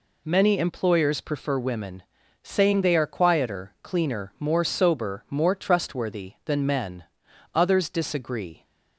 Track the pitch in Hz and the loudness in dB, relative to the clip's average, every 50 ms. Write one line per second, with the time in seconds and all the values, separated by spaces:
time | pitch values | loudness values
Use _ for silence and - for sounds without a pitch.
0 | _ _ _ _ _ 156 165 190 202 214 208 156 160 175 - - - 180 175 170 | _ _ _ _ _ 0 2 4 4 4 2 2 0 -4 -2 0 2 2 4 4
1 | 156 143 143 - _ - 156 135 - - 139 135 120 127 120 110 104 95 92 92 | 2 0 -2 -4 _ -8 -8 -6 -4 -4 -4 -2 -2 -2 -4 -4 -6 -8 -10 -12
2 | - _ _ _ _ _ _ _ _ - - - 196 202 202 196 180 180 175 160 | -16 _ _ _ _ _ _ _ _ -6 0 2 4 4 4 2 2 4 4 2
3 | 156 - - - 180 175 175 156 131 117 101 92 95 98 _ _ - - - 175 | 2 0 0 2 2 4 4 2 0 -2 -4 -10 -10 -14 _ _ -12 -4 -2 0
4 | 165 147 120 104 98 98 _ _ 151 147 160 170 170 - - - 190 175 160 123 | 0 0 -2 -4 -6 -8 _ _ -2 0 0 0 0 -2 0 2 4 4 4 2
5 | 113 101 98 101 _ _ 143 143 160 180 196 - - - 180 175 - - - 127 | -2 -4 -6 -8 _ _ -2 0 0 0 0 -2 0 0 0 0 0 -6 -4 -4
6 | 117 110 98 104 95 95 - _ _ - 147 143 139 139 143 131 107 92 90 90 | -4 -4 -4 -8 -10 -10 -14 _ _ -4 -2 0 0 0 0 -2 -4 -6 -8 -12
7 | 87 _ _ _ _ _ - - - _ _ 156 180 175 190 185 170 - - 165 | -16 _ _ _ _ _ -20 -20 -20 _ _ 0 2 4 2 0 0 -2 -4 -6
8 | 156 - - 139 123 - 127 113 98 85 80 - _ _ _ _ _ _ _ | -4 -4 -6 -8 -6 -6 -6 -6 -6 -8 -12 -18 _ _ _ _ _ _ _